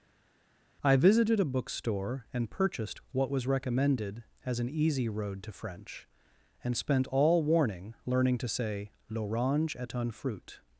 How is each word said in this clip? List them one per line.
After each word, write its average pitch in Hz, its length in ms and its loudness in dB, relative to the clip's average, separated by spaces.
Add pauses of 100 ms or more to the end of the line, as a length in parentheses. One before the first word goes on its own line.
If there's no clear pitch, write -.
(800)
I 135 140 6
visited 214 420 6
a 196 60 4
bookstore 123 880 -2
and 120 160 -2
purchased - 520 -4 (120)
what 127 180 0
was 131 160 -2
recommended 123 760 0 (240)
as 120 140 -2
an 120 100 -2
easy 147 400 0
road 104 320 -4
to 107 100 -10
French, - 560 -12 (560)
and 123 100 -2
spent 131 340 0
all 156 340 4
warning 117 500 0 (140)
learning 127 320 2
to 120 100 -4
say, 104 420 -4 (200)
"l'orange 120 680 0
est 123 180 -8
un 120 160 -2
fruit." - 500 -8 (180)